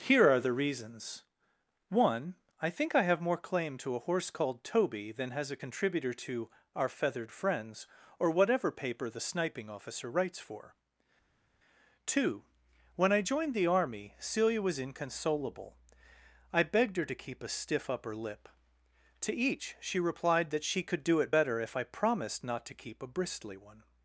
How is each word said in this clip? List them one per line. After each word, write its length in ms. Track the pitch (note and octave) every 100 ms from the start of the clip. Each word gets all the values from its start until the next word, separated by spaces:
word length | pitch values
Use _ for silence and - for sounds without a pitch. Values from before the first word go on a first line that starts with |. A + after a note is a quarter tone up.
Here 240 | - C4+ E3+
are 120 | C3
the 120 | B2+
reasons: 720 | B2 C#3+ B2+ A2 A#2 - - _ _ _ _ _ _ _
one, 440 | G3+ G#3 A#2 D#3 F#3 _ _
I 120 | D#3+
think 240 | - D#4+
I 80 | C#4+
have 180 | F3+ E3+
more 160 | E3+ F3
claim 400 | - F3+ D#3+ C3
to 180 | C#3
a 100 | B2
horse 260 | - F3+ -
called 320 | - C#3+ B2
Toby 480 | - A#3 F3 G#2+ G#2
than 180 | A2 B2+
has 220 | C3 C#3+
a 120 | C#3
contributor 520 | C3+ - G3 E3+ C3
to 360 | A#2+ - A#2+ A2 _ _
"Our 120 | - C3
Feathered 440 | - D3 B2 A2+
Friends" 560 | - G3 D3 A2 G#2+ - - - _
or 100 | E3+
whatever 420 | E3 G3 B3+ E3
paper 380 | - C3 A#2 B2
the 180 | A2 -
Sniping 440 | F3 E3 - G#2+
Officer 400 | G#2 - - B2
writes 280 | C3+ F#3 -
for. 360 | - G#2+ - _ _ _ _ _ _ _ _ _ _ _ _ _ -
Two, 380 | C#4+ A3 G2+ _ _ _ _ _
When 180 | - F#3
I 80 | G#3
joined 340 | F#3+ C#4 D#4+
the 120 | A3+ E3+
Army, 480 | F#3 D3+ G#2+ G2+ -
Celia 420 | - A3 A3 A3+
was 160 | F#3+ C#3+
inconsolable. 960 | C3 - C3 - D#3+ D3+ C3 G2+ G#2 - _ _ - - - - _
I 100 | E3+
begged 360 | E3 G#3 A#3+ F#3
her 80 | C#3+
to 180 | A#2+
keep 180 | - B2+
a 60 | A#2
stiff 420 | - - D3 -
upper 240 | B2 A#2
lip, 340 | A2 A2+ G#2 - _ _ _ _ _ _ _
to 120 | -
each 400 | A#3+ B3+ - - -
she 180 | - F#3
replied 540 | E3+ E3 E3+ E3 E3
that 100 | D3+
she 220 | - F#3
could 180 | F3 E3
do 180 | D3+ D#3+
it 120 | A#2+
better 320 | D#3 C#3+ A2+
if 160 | A2+ C3
I 60 |
promised 600 | A#2 - G#3+ A3+ A2 -
not 220 | B2 A#2+ -
to 160 | -
keep 200 | A#2+ G#2+
a 60 | B2+
bristly 480 | D3+ F3+ - G#2 G2
one. 300 | G2+ G#2+ _ _